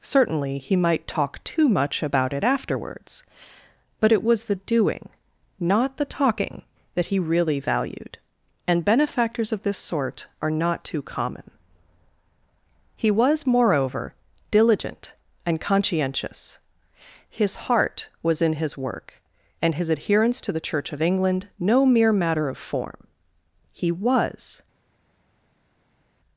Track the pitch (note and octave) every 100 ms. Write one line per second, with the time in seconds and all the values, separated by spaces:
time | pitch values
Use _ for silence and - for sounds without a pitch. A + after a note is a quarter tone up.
0 | - C4+ B3 D#3 C#3 C#3 - F#3 F3 E3
1 | - - C#3+ - - - D4+ E3+ C#3+ -
2 | D3 C3+ C3 C#3 G#3 C4+ - B2+ - -
3 | - - - _ - - _ _ _ _
4 | G#3+ A3 A3 A3+ - F#3+ - A#3 F3+ -
5 | - _ _ _ _ _ F3 G#3 C4 -
6 | C#4+ - C#4 - - - _ _ _ -
7 | E3+ G3 D#3+ E3 D#3+ C#3+ C3 B2 B2 -
8 | - - _ _ _ _ - F3 E3 A#3+
9 | D4 - A3+ A#3 A3 G#3 G3+ G3+ - D#3+
10 | C3 - - _ D#3 D#3 E3+ E3+ - D3+
11 | - - B2 - - _ _ _ _ _
12 | _ _ _ _ _ _ _ _ _ _
13 | G#3+ G3+ B3+ D4+ C4 B3 A#3 D3+ C3 C3+
14 | - _ _ _ _ G#3 A3+ A3 - -
15 | - _ _ _ - D#3+ - G3 G3 D#3+
16 | C3+ C3+ - - - - _ _ _ _
17 | - - _ - G#3 - - A3+ A#2 -
18 | - _ E3 D#3+ E3 D3+ D#3 - C3 -
19 | - _ _ _ _ _ E3 D3+ D#3+ D#3
20 | - G#3 A#3 A#3 - D#3+ - D3+ - C#3+
21 | E3 F#3+ F#3 F#3 - _ F3 B3+ C4+ A#3+
22 | A3+ G#3 E3+ D#3 D3 - - C#3 - -
23 | - _ _ _ _ _ _ - E3+ E3+
24 | G#3+ B3+ C#3 - - - _ _ _ _
25 | _ _ _ _ _ _ _ _ _ _
26 | _ _ _